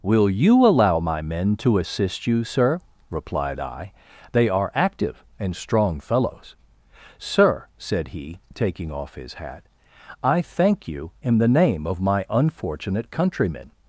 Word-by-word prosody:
"Will 105 0 +4
you 210 - +6
allow 105 - +5
my 80 -2 -3
men 85 +6 -1
to 115 -1 +2
assist 95 +1 -3
you, 115 -1 +1
sir?" 130 +8 +1 0.3
replied 70 -1 -5
I. - - -9 0.4
"They 120 -1 +4
are 95 -1 -1
active - - -1
and 90 -3 -5
strong 100 -7 0
fellows." - - -3 0.6
"Sir," - - +3
said - - -4
he, 80 +6 -12
taking 90 -7 -4
off 70 -1 -9
his 60 -1 -12
hat, - - -13 0.6
"I 175 - +3
thank 190 - 0
you 80 +2 -9
in 120 -3 +2
the 115 +1 +3
name 125 - +3
of 95 +1 -4
my 100 0 +1
unfortunate 110 - -2
countrymen." 165 - -2
100 Hz, 145 wpm, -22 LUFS, 85-120 Hz, 0.6 s, you